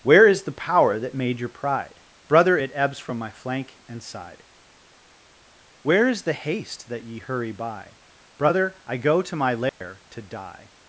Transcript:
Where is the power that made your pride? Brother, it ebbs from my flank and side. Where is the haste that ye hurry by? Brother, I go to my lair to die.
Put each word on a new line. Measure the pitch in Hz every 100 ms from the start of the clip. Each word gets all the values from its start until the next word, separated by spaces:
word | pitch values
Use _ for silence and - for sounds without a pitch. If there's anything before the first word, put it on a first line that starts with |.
Where | 127 170 220
is | 190
the | -
power | 131 - 175 127 107
that | 127
made | 135 127 120
your | 120
pride? | - 143 131 90 - - _ -
Brother, | 156 175 175
it | 135
ebbs | 143 143 139
from | - 117
my | 110
flank | - 127 131 131 - -
and | 117
side. | - 107 87 - - - _ _ _ - _ - _ _ - - _ -
Where | 139 185 247
is | 214
the | -
haste | 147 147 208 - - -
that | 117
ye | 113 113
hurry | - 127 117
by? | 101 117 104 92 - - - - -
Brother, | 147 180 190 185 -
I | 127
go | 147 165
to | 180 160
my | 131
lair | 117 127 _ 90 98 -
to | -
die. | 98 110 95 - 101 _